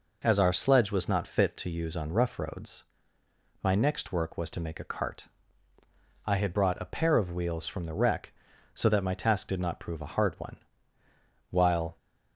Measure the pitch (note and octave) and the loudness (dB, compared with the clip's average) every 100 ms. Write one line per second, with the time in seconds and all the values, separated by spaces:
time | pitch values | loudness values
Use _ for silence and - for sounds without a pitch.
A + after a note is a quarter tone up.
0 | _ _ A#2 G2+ F#2 - - C3+ G#2 G2+ | _ _ 2 4 6 4 6 4 4 0
1 | - F#2 E2+ - F#2+ - F2+ E2 E2 E2 | 0 0 0 0 0 0 -6 -4 -4 -4
2 | D#2 F#2 B2 - D#2 - F#2 - - _ | -2 0 0 -2 -8 -8 -12 -14 -18 _
3 | _ _ _ _ _ _ G2 F#2+ C#3 - | _ _ _ _ _ _ 0 2 2 -2
4 | - F2 E2 - E2 - E2 - - - | -4 -2 -2 -4 -6 -4 -6 -6 -10 -6
5 | - - - _ _ _ _ _ _ _ | -6 -6 -20 _ _ _ _ _ _ _
6 | _ _ - G2 G2 F#2+ F#2+ F2+ - - | _ _ -2 0 0 2 0 0 -6 -2
7 | E3 C#3 F2+ F2+ F2 E2 - F#2 E2 E2 | 2 2 0 -2 -2 -2 -4 -6 -6 0
8 | A#2 D#2+ - _ _ - _ - A2+ G#2 | 0 0 -6 _ _ -20 _ 0 2 2
9 | F#2 F#2 A2+ G2+ - F#2 F2+ - - E2 | 0 0 0 0 -2 -2 -2 -4 -8 -8
10 | D2 - G#2 - - - _ _ _ _ | -6 0 0 -2 -12 -12 _ _ _ _
11 | _ _ _ _ _ F2+ F2 E2+ E2 - | _ _ _ _ _ 2 4 2 -2 -8
12 | _ _ _ | _ _ _